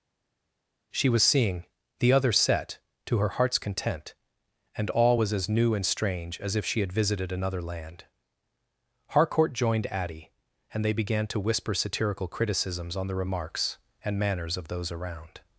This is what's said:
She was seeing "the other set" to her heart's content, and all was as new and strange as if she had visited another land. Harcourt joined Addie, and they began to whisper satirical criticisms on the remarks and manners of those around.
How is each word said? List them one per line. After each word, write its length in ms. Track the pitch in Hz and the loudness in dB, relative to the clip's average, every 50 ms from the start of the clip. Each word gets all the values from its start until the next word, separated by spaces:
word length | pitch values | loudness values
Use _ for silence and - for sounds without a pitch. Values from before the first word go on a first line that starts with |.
| _ _ _ _ _ _ _ _ _ _ _ _ _ _ _ _ _ _ - | _ _ _ _ _ _ _ _ _ _ _ _ _ _ _ _ _ _ -6
She 140 | - - | 0 2
was 160 | 131 117 113 - | 2 4 4 4
seeing 400 | - - 139 120 101 90 87 - _ _ _ _ _ _ _ | 4 4 2 2 2 0 -4 -8 _ _ _ _ _ _ _
"the 120 | 120 123 | 4 6
other 220 | 127 135 127 123 107 | 6 6 4 4 2
set" 460 | - - - 113 78 73 - - - _ _ _ _ _ | 2 4 4 2 0 0 -6 -14 -18 _ _ _ _ _
to 120 | - 120 | 0 2
her 120 | 101 104 101 | 2 2 0
heart's 280 | - - 131 127 - | 2 0 0 0 0
content, 560 | - - 110 98 - - 113 90 76 - - - _ _ _ _ _ _ _ _ _ _ _ _ | -2 -4 -4 -4 -2 -4 -4 -4 -4 -10 -16 -20 _ _ _ _ _ _ _ _ _ _ _ _
and 140 | - 110 101 | -4 -4 0
all 280 | - 117 117 120 123 | 2 4 4 4 4
was 160 | 117 113 95 | 4 2 2
as 160 | 107 98 92 | 0 -2 0
new 280 | 104 107 113 120 117 110 | 0 2 2 4 4 2
and 100 | 101 92 | 0 0
strange 560 | - - - 110 101 92 87 85 85 90 - | -2 -2 0 0 0 0 -2 -4 -8 -8 -6
as 140 | - 101 98 | -4 -2 -2
if 100 | 107 98 | -2 -2
she 140 | - - 113 | 0 0 0
had 120 | 101 92 | 0 0
visited 400 | 90 107 107 95 110 92 92 87 | 2 0 2 2 0 0 -2 -4
another 300 | 92 92 92 95 92 90 | -2 -2 -2 -2 -2 -2
land. 440 | 85 85 87 82 78 82 85 - - _ _ _ _ _ _ _ _ _ _ _ _ _ _ _ _ _ _ _ _ _ | -4 -4 -6 -8 -8 -10 -14 -16 -20 _ _ _ _ _ _ _ _ _ _ _ _ _ _ _ _ _ _ _ _ _
Harcourt 440 | - 147 160 156 - - 160 156 135 | 4 4 4 4 4 2 2 2 2
joined 320 | - 123 117 113 110 104 | 0 2 2 2 2 0
Addie, 440 | - - 95 90 85 80 80 - _ _ _ _ _ _ _ _ _ - | -2 -2 -4 -4 -4 -6 -12 -14 _ _ _ _ _ _ _ _ _ -4
and 100 | 110 107 | 0 0
they 100 | 110 107 | 2 2
began 340 | 110 104 98 110 107 107 | 2 0 2 0 0 0
to 120 | 104 - 107 | 0 -2 0
whisper 360 | 95 110 110 - - - 98 | 0 0 0 0 -2 -2 -2
satirical 520 | - - 101 - - 113 104 98 - 95 | -2 -2 -4 -2 0 0 -2 0 -2 -4
criticisms 680 | 90 - - 113 104 98 - - 95 87 87 85 87 87 | -6 -2 -2 0 0 0 -2 -2 -4 -4 -4 -6 -6 -4
on 120 | 95 95 | -4 -4
the 80 | 95 95 | -2 -2
remarks 600 | 95 92 92 95 90 80 82 - - - - - - _ _ _ _ - | -2 -2 -2 -2 -2 -4 -6 -6 -6 -6 -6 -6 -10 _ _ _ _ -4
and 140 | 107 101 | -4 -2
manners 400 | 101 104 101 98 87 85 82 87 | 0 0 0 0 -2 -4 -4 -6
of 100 | 90 82 | -6 -6
those 240 | - 90 87 87 82 | -6 -4 -4 -4 -4
around. 500 | 87 82 90 90 85 78 80 80 _ - _ _ _ | -6 -6 -6 -6 -6 -8 -12 -14 _ -20 _ _ _